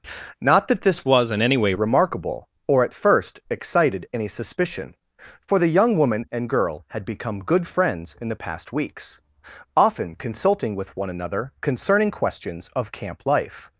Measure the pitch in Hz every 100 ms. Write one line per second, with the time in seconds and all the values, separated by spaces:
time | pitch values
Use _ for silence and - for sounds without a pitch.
0 | - - - - 131 170 - 240 202 170
1 | 135 131 117 107 117 135 104 95 107 135
2 | 180 101 80 58 - _ - 135 120 -
3 | 202 135 - - _ 113 - 175 156 95
4 | - 117 107 - 113 - 180 - 69 _
5 | _ _ - - - 196 170 165 240 190
6 | 139 110 117 120 120 127 90 76 - 110
7 | 98 107 117 101 92 180 170 - 180 87
8 | 82 - 113 110 - 82 - 135 139 -
9 | - - _ _ - - - 156 214 214
10 | 90 82 120 110 190 202 117 98 95 -
11 | 95 90 87 98 131 _ - 123 - 202
12 | 208 - 101 - 95 85 - 135 113 -
13 | 98 80 135 139 - - -